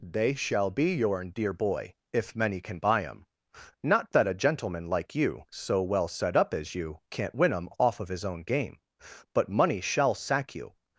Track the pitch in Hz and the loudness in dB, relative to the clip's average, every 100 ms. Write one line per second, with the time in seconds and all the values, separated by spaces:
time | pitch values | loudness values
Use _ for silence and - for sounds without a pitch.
0 | 90 107 117 143 - 110 98 95 170 175 | -4 0 2 0 0 0 2 2 2 2
1 | 110 95 92 101 104 87 104 76 53 _ | 2 0 -4 -2 -2 2 0 0 -4 _
2 | _ 120 - 110 110 92 - 90 101 110 | _ -2 -2 -2 0 -2 -8 -2 2 2
3 | 78 52 - _ _ - - _ 139 214 | 0 -10 -20 _ _ -20 -20 _ 2 2
4 | - 147 98 95 135 156 104 87 85 90 | 4 4 4 4 2 2 -4 -4 -2 -2
5 | - 143 127 60 - - - 98 92 98 | -2 -2 0 -2 -12 -12 0 0 2 0
6 | 87 - 92 95 196 82 78 90 80 78 | 0 -2 2 2 2 -2 -4 -6 -6 -10
7 | _ - 104 120 170 95 87 - 123 - | _ -6 -6 0 2 2 -6 0 0 0
8 | 90 90 98 85 82 139 87 - _ _ | -8 -4 -6 -6 -4 -2 -4 -10 _ _
9 | - - - - - 101 175 101 - - | -20 -20 0 0 2 2 2 2 -2 2
10 | 135 104 - 139 - 82 60 _ _ | 2 0 -2 -2 -2 -12 -14 _ _